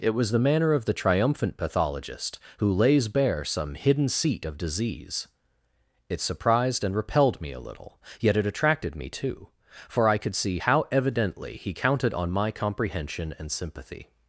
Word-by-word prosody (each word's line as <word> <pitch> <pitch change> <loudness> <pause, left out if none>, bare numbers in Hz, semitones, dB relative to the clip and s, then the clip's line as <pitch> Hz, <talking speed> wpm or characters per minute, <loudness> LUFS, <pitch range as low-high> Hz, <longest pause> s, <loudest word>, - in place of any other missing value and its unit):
It 110 - +1
was 120 -3 +1
the 120 - +3
manner 155 +5 +4
of 140 -6 0
the 105 - 0
triumphant 105 +10 +1
pathologist - - -3 0.2
who 100 -2 +2
lays 125 +6 +5
bare 110 - +1
some 75 -1 -3
hidden 140 - +2
seat 140 - 0
of 75 -2 -7
disease. 90 +9 -4 0.8
It - - -4
surprised 120 +2 +1
and 100 -1 -1
repelled 130 +4 +3
me 70 - -8
a 65 - -10
little; - - -15 0.2
yet 105 -2 +3
it 105 -1 +2
attracted 155 +9 +1
me, - - -9
too, - - -6 0.4
for 115 -2 +2
I 105 -1 +5
could 105 -2 -5
see 95 -3 0
how 125 - +3
evidently 130 -8 -1
he - - -7
counted 130 -3 +1
on 90 0 -3
my 100 +3 0
comprehension 95 -7 -4
and 75 -1 -10
sympathy. - - -8
110 Hz, 170 wpm, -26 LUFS, 95-130 Hz, 0.8 s, lays